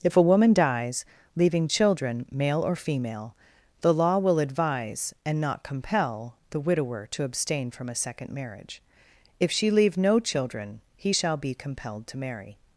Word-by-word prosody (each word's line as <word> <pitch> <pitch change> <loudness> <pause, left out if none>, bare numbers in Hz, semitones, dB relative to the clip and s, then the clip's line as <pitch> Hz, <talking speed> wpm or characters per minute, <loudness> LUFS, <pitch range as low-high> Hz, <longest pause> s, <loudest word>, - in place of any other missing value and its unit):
If 175 +1 +2
a - - +11
woman 195 +6 +7
dies, 125 - +1 0.3
leaving 170 -2 +3
children 135 - +2
male 145 +4 0
or 180 - -1
female, 115 -8 -5 0.5
the 170 +1 +5
law 170 +4 +3
will 185 -5 +3
advise, 135 -6 -2
and 155 0 -1
not 145 -3 -3
compel, 130 - -3
the 155 - -4
widower 140 - -1
to 145 - -3
abstain 130 0 -2
from 125 0 -10
a 120 - -10
second 120 +1 -4
marriage; 125 -6 -11 0.6
if 175 -1 +2
she 215 -1 +2
leave 210 -4 +4
no 200 +5 +5
children, 115 - -4
he 200 +1 -2
shall 170 -5 +2
be 140 -2 -5
compelled 120 -5 -10
to 130 - -11
marry. 110 -6 -9
145 Hz, 165 wpm, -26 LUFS, 120-175 Hz, 0.6 s, a